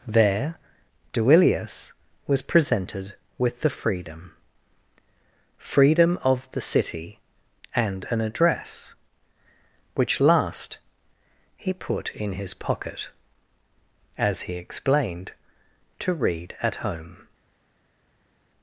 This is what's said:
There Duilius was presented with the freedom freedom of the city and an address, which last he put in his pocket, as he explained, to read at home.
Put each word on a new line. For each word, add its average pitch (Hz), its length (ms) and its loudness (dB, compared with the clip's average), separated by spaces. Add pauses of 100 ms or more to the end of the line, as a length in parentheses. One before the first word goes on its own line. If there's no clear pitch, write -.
There 110 500 2 (560)
Duilius 113 800 2 (320)
was 139 160 0
presented 101 720 0 (240)
with 123 240 -2
the 151 80 0
freedom 87 600 -6 (1300)
freedom 160 640 4
of 131 300 0
the 143 80 -2
city 95 580 -2 (560)
and 98 340 -2
an 113 100 0
address, - 760 -2 (1000)
which - 260 0
last 139 600 2 (760)
he - 160 -4
put 101 440 -4
in 104 180 -4
his 98 220 -6
pocket, - 540 -6 (1080)
as 104 240 0
he - 140 -6
explained, 92 760 -2 (680)
to 180 160 -2
read 90 480 -2
at 113 140 -2
home. 85 500 -6 (1400)